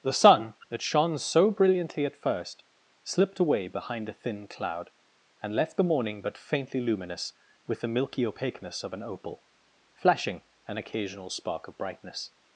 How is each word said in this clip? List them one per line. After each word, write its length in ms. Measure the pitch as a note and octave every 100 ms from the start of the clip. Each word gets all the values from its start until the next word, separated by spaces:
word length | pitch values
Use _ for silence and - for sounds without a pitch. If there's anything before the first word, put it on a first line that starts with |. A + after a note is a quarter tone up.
The 100 | C3
sun, 420 | - G#3+ C#3 A2 - -
that 120 | A#2
shone 380 | - D3+ E3+ D3+
so 320 | - D#3+ G3+
brilliantly 540 | G3+ F#3+ F#3 E3 -
at 100 | C#3+
first, 480 | - C#3 G2 F2 - _ _ _ _
slipped 360 | - - G3 -
away 280 | E3+ A#2 F2+
behind 420 | F#2+ - A#2 G#2+
a 40 |
thin 340 | G2+ B2 G#2 G#2
cloud, 420 | - F#2+ E2+ - _ _ _ _ _
and 120 | G#2
left 220 | A2+ D#3+ -
the 60 |
morning 380 | F3+ D3 A2 G#2
but 160 | G#2 -
faintly 440 | - C#3+ C3 C3
luminous, 520 | A#2+ G2+ F2+ F2 - _ _ _ -
with 140 | A2
the 60 | A#2
milky 380 | A#2 C3+ -
opaqueness 580 | A#2 - C3+ - F2+ -
of 100 | G2+
an 100 | F#2+
opal, 400 | A2+ F#2+ F#2+ - _ _ _ _ _
flashing 480 | _ F#3 E3+ - F2 _ _ -
an 100 | G#2+
occasional 520 | - A2+ G2 G2 F#2
spark 380 | - - D#2+ -
of 100 | -
brightness. 540 | F#2+ F2+ F#2 - - _ _